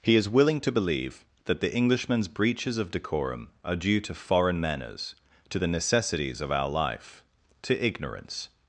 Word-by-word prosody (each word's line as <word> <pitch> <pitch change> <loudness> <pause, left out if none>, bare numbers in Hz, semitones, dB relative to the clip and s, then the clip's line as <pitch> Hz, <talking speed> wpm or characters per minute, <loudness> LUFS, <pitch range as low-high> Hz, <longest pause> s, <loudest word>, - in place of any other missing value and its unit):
He 115 - +6
is 105 -2 +4
willing 140 +6 +6
to - - +1
believe 85 - -1 0.2
that - - -1
the - - 0
Englishman's 120 -2 +2
breaches 115 +6 0
of 105 -6 -3
decorum 65 -2 -4
are 85 - -2
due 100 +5 +2
to 105 - -7
foreign 90 -1 +2
manners, 75 -5 -4 0.3
to 95 - -2
the 90 -2 0
necessities 85 - +1
of - - -4
our 70 -1 +1
life, 80 +2 -3 0.4
to - - 0
ignorance. - - -4
90 Hz, 165 wpm, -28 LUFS, 80-115 Hz, 0.4 s, He